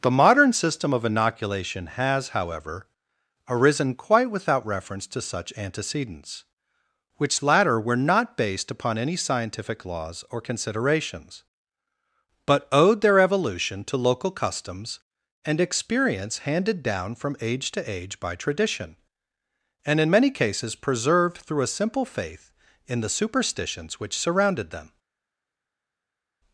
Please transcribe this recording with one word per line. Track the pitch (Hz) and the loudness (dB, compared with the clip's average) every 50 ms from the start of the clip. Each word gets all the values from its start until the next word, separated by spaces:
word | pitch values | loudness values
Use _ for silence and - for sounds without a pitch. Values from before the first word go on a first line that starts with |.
The | - 131 | 2 2
modern | 127 135 147 196 247 277 285 262 | 4 6 6 8 8 8 6 4
system | 226 - - 165 - - - 147 135 | 4 2 0 -2 -2 -2 -2 0 0
of | 120 113 | 0 0
inoculation | 113 107 110 110 113 110 - 110 101 101 98 90 - - 95 87 | 0 2 2 2 0 0 -2 -4 -4 -4 -4 -4 -6 -8 -8 -10
has, | 80 - - 127 135 135 135 131 - | -10 -6 -2 -2 0 0 -2 -2 -4
however, | - 107 90 85 82 80 - 80 80 95 - _ _ _ _ _ _ _ _ _ _ _ _ | -4 -4 -4 -2 -6 -8 -8 -10 -10 -10 -12 _ _ _ _ _ _ _ _ _ _ _ _
arisen | - 123 120 127 147 147 - 147 131 120 | -4 2 4 6 4 6 4 0 -2 -2
quite | - - - 214 233 254 247 | -4 2 4 4 4 4 2
without | 208 190 - - 143 135 - | -4 -4 0 0 0 0 0
reference | 107 101 95 - - 101 98 - | -2 -4 -4 -4 -6 -10 -10 -10
to | - - - | -8 -8 -8
such | - - - 87 87 - - | -6 -4 -6 -6 -8 -8 -8
antecedents, | 110 101 92 - - 104 - - 151 135 110 85 73 - - - - _ _ _ _ _ _ _ _ _ _ _ _ _ _ _ | -8 -8 -8 -6 -8 -8 -6 -4 -6 -6 -6 -10 -14 -14 -16 -16 -16 _ _ _ _ _ _ _ _ _ _ _ _ _ _ _
which | _ 147 143 - - 143 | _ 0 0 0 0 4
latter | 143 151 185 202 160 117 113 | 4 6 6 6 4 2 2
were | 107 120 120 123 | 2 2 2 2
not | 135 151 180 214 240 - _ | 4 4 4 2 2 0 _
based | - 120 104 95 95 - - | 0 0 0 0 -4 -6 -8
upon | 107 - - 120 110 | -8 -4 -2 -2 0
any | 110 120 151 180 | 0 0 -2 -2
scientific | 175 - - 135 120 113 110 - - 104 - 113 - - | -2 -2 -2 0 0 -2 -4 -6 -8 -6 -6 -8 -8 -6
laws | 92 87 82 80 80 85 - - _ | -6 -6 -6 -6 -8 -10 -12 -14 _
or | - 120 | -8 -8
considerations, | - - 123 107 - 117 101 110 117 139 156 160 151 - - 82 - - - - _ _ _ _ _ _ _ _ _ _ _ _ _ _ _ _ _ _ _ _ _ | -4 -4 -4 -4 -4 -4 -4 0 2 2 2 2 0 -4 -10 -12 -14 -16 -20 -20 _ _ _ _ _ _ _ _ _ _ _ _ _ _ _ _ _ _ _ _ _
but | - 143 - - _ | 2 2 2 2 _
owed | 131 143 160 196 226 208 | 4 6 6 6 6 6
their | 214 208 196 190 | 4 6 6 6
evolution | 185 185 202 196 170 113 90 87 - - 101 98 104 | 6 6 4 0 0 -2 -2 -2 -4 -6 -6 -8 -6
to | - - | -4 -2
local | 131 120 123 127 123 - 190 | 2 4 2 2 2 -2 -4
customs | 185 - - 95 - - - - 90 95 107 - - - _ _ _ _ _ _ _ _ _ | -2 -2 -4 -4 -4 -6 -10 -10 -10 -10 -10 -12 -12 -14 _ _ _ _ _ _ _ _ _
and | 151 151 156 | -2 0 0
experience | 180 175 - - - - 226 254 269 226 127 95 98 107 - - - | 0 0 -2 -6 -2 -2 0 0 2 0 0 -2 -4 -6 -8 -6 -4
handed | 139 147 175 190 214 220 170 | -2 -2 0 0 0 -2 -2
down | 127 117 101 95 92 104 120 | -2 -2 -2 -2 -4 -6 -6
from | - - 143 139 - | -6 -6 -6 -6 -4
age | 117 113 120 131 - - | -2 -2 -2 -2 -4 -6
to | - 202 170 113 | -6 -6 -6 -6
age | 101 87 90 95 - _ | -6 -8 -8 -10 -10 _
by | - 87 87 | -6 -6 -6
tradition, | 90 - 143 147 160 214 214 - - 101 78 80 _ _ _ _ _ _ _ _ _ _ _ _ _ _ _ _ _ _ | -4 -4 -4 0 0 0 -2 -2 -6 -10 -12 -12 _ _ _ _ _ _ _ _ _ _ _ _ _ _ _ _ _ _
and | 143 151 156 | 0 2 2
in | 156 160 | 4 4
many | 180 220 269 277 | 4 4 4 4
cases | 269 - 135 107 98 - - 113 - | 2 0 0 0 0 -4 -6 -8 -10
preserved | _ - 139 131 117 110 139 170 175 175 175 170 - | _ -4 -2 -2 0 2 2 4 4 2 0 -2 -8
through | - - 156 147 | -10 -4 -2 -2
a | 127 - - | -2 -2 -2
simple | - 202 226 - 269 254 | -4 -4 -2 -2 -4 -4
faith | - - - 92 80 85 - _ _ _ _ _ _ _ _ _ | -4 -6 -6 -6 -6 -10 -16 _ _ _ _ _ _ _ _ _
in | - 123 120 | -6 -4 -4
the | 110 104 | -2 -2
superstitions | - - 208 220 - 269 240 - - - 87 - - 92 80 80 - - | -2 -2 -2 0 0 -2 -2 0 -4 -6 -6 -6 -8 -10 -12 -14 -10 -10
which | 107 101 - | -8 -8 -6
surrounded | - - 170 175 190 202 202 185 127 101 80 | -4 -2 0 2 2 2 2 0 -2 -6 -8
them. | - 80 76 80 _ _ _ _ _ _ _ _ _ _ _ _ _ _ _ _ _ _ _ _ _ _ _ _ _ _ _ _ _ _ _ _ | -10 -14 -14 -16 _ _ _ _ _ _ _ _ _ _ _ _ _ _ _ _ _ _ _ _ _ _ _ _ _ _ _ _ _ _ _ _